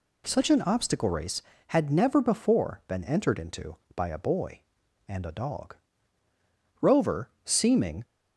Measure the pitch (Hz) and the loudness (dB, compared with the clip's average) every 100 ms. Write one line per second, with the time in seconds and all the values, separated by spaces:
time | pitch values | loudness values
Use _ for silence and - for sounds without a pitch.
0 | _ _ - - 262 294 165 233 - 147 | _ _ -2 0 4 4 4 0 0 0
1 | 104 82 82 - _ _ _ 165 147 151 | 0 -2 -4 -8 _ _ _ -2 2 2
2 | 262 294 247 208 - 220 - - - 92 | 4 2 0 0 2 2 0 -8 -8 -6
3 | 90 170 151 107 82 - 78 - _ - | -2 0 0 -2 -4 -10 -12 -14 _ -6
4 | 87 78 - 175 87 - _ _ _ _ | -4 -4 -2 -2 -4 -12 _ _ _ _
5 | - 95 87 85 135 110 - - _ _ | -10 -8 -8 -8 -8 -8 -14 -20 _ _
6 | _ _ _ _ _ _ _ _ 170 277 | _ _ _ _ _ _ _ _ 4 4
7 | 175 82 - _ - - 226 254 90 85 | 2 -4 -8 _ -2 2 4 2 0 -6
8 | - _ _ | -12 _ _